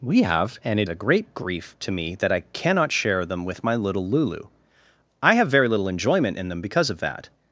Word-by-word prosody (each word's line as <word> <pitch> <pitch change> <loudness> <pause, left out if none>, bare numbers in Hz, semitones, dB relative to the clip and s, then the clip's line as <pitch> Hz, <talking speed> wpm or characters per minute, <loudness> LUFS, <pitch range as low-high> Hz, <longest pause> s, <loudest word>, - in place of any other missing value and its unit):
"We 185 - +4
have, 110 - 0
and 105 -2 0
it 105 -4 0
a 85 - -6
great 185 - 0
grief 90 -2 -7
to - - -5
me 85 -2 -4
that - - 0
I - - +2
cannot 165 -3 +1
share 95 -5 +1
them 90 0 -6
with 95 0 -8
my 115 0 +1
little 100 -4 -2
Lulu. 145 +6 -1 0.7
I - - +7
have 240 - +4
very 135 -2 +6
little 105 -4 0
enjoyment 90 -2 +1
in 95 -1 -6
them 85 -1 -7
because - - +1
of - - -6
that." - - -6
100 Hz, 225 wpm, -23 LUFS, 90-140 Hz, 0.7 s, I